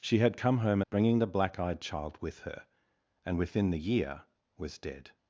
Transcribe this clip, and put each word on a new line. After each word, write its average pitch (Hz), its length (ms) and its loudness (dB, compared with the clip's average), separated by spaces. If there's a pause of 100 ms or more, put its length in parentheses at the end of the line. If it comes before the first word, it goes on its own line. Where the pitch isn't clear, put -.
She - 160 2
had 110 180 4
come 127 220 2
home 104 340 2
bringing 113 280 4
the 113 80 2
black 95 320 0
eyed 87 220 -2
child 76 400 -8
with 80 200 -8
her, - 260 -12 (580)
and 87 140 -2
within 92 320 0
the 82 80 0
year 78 440 -2 (360)
was 76 200 -8
dead. 69 320 -12 (200)